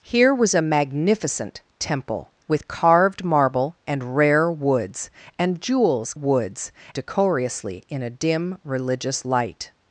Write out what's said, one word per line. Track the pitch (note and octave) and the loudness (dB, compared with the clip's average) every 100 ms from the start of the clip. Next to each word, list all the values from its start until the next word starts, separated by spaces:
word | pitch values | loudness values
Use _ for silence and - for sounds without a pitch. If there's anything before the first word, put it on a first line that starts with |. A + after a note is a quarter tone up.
Here | - A#3+ B3+ | 0 4 4
was | C4+ A3 | 4 2
a | F3+ | 2
magnificent | D#3 D3+ C#3+ C#3+ F3 G#3+ D3 - G#2+ - _ _ | 2 0 0 0 0 0 -2 -6 -8 -12 _ _
temple, | - C#3+ - G#2 - _ - | -4 -4 -4 -8 -8 _ -4
with | D3+ - | -4 -4
carved | - E3+ E3+ G3 F#3+ | 0 6 6 4 0
marble | F3+ D#3 C3 C3 C#3 - | 0 2 2 2 -2 -4
and | - C#3+ B2 | -6 -6 -2
rare | C3 D3 D3 E3 | 2 4 4 2
woods, | D#3+ C#3 B2+ G#2 - - - - - | 0 0 0 -2 -10 -16 -18 -20 -4
and | F3+ F3 | -2 -2
jewels | - C4 G#3 B2 A2+ | -2 2 2 0 -4
woods | D#3 C#3 C3 G2+ - - _ - | -6 0 0 0 -8 -16 _ -12
decorously | - - - G3 D3 B2 - G#2 F2+ _ | -12 -6 0 0 0 -2 -6 -8 -10 _
in | C#3+ | -8
a | A#2+ | -8
dim | B2 D#3+ D#3+ F3+ F#3 | -4 -2 0 -4 -8
religious | D3+ C3 B2+ C3 C3 C3+ | -6 -4 -2 -2 -2 -6
light. | B2+ B2+ A2+ E2 - _ _ | -2 0 -2 -8 -18 _ _